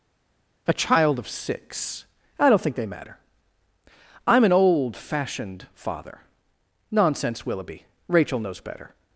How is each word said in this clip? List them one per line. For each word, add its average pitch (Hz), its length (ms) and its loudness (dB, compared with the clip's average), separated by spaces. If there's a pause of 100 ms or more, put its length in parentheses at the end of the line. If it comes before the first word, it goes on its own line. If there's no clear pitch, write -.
(680)
"A 170 60 2
child 151 460 2
of 110 100 -10
six? - 760 -10 (340)
I 285 100 6
don't 214 120 6
think 139 140 -2
they 113 120 -4
matter." - 320 -14 (1080)
"I'm 240 160 6
an 190 100 6
old 170 440 4
fashioned 113 760 -8
father." - 480 -8 (680)
"Nonsense, 151 540 0
Willoughby; 92 400 -6 (240)
Rachel 160 300 2
knows 98 200 -6
better." - 320 -14 (240)